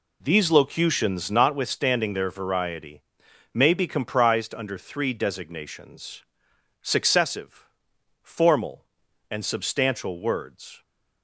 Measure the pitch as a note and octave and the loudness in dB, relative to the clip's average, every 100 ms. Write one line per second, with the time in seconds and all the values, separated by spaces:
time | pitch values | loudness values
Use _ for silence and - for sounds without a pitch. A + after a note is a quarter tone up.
0 | _ _ C3 G3+ E3+ D#3+ C#3 - E3+ - | _ _ 0 2 6 6 6 0 0 2
1 | G#2 F#2 - G#2+ C3+ C#3+ B2 - C3+ B2 | 0 -2 0 4 4 2 -6 -2 0 0
2 | G#2+ F#2+ F#2+ F#2+ F#2+ F#2 F2 E2 D2+ D2+ | 0 -2 -4 -4 -4 -2 -2 -6 -12 -20
3 | _ _ _ _ _ A2+ C#3+ F3 F3 D3 | _ _ _ _ _ 2 2 2 0 -2
4 | B2 C3 A#2 A2+ A2 - G#2 F#2+ - C#3+ | 0 4 4 4 -2 -10 -10 -10 -10 -6
5 | C#3 A2+ G#2+ F#2+ D#2+ E2 D2+ - E2+ D2 | -4 -2 -2 -2 -10 -10 -12 -14 -18 -18
6 | - - _ _ _ _ _ _ - C#3 | -16 -18 _ _ _ _ _ _ -2 0
7 | - F3+ E3 F#2+ C#2+ _ _ _ _ _ | 2 2 2 -4 -12 _ _ _ _ _
8 | _ _ _ - E3+ C#3 E2+ C2 _ _ | _ _ _ 2 4 4 0 -10 _ _
9 | _ _ _ G#2+ G#2 A2 - - C3+ B2 | _ _ _ -8 -4 -4 -4 0 0 0
10 | G2 F2 A2 F#2 C2 _ - - _ _ | -6 -4 -4 -4 -6 _ -20 -20 _ _
11 | _ _ | _ _